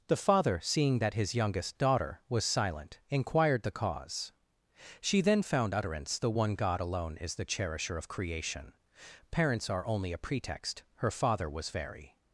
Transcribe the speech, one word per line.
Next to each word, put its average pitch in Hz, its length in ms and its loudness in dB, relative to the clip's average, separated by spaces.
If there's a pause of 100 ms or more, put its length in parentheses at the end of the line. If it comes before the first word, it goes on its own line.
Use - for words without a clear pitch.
The 151 100 4
father, 175 440 4
seeing 139 380 2
that 107 140 2
his 110 220 0
youngest 101 420 0
daughter 127 500 2
was 117 160 0
silent, 85 560 -2 (100)
inquired 143 540 2
the 104 80 -2
cause. - 600 -4 (680)
She - 220 2
then 208 200 6
found 113 340 0
utterance:' 82 440 -2
The 123 120 2
one 110 240 2
God 92 260 0
alone 87 380 -4
is 85 160 -6
the 98 100 -6
Cherisher 85 540 -4
of 80 100 -8
creation. 80 640 -6 (580)
Parents 143 380 2
are 92 180 0
only 98 280 0
a 82 40 -6
pretext.' - 680 -6 (120)
Her 117 140 0
father 104 400 0
was 78 180 -6
very 73 480 -8 (180)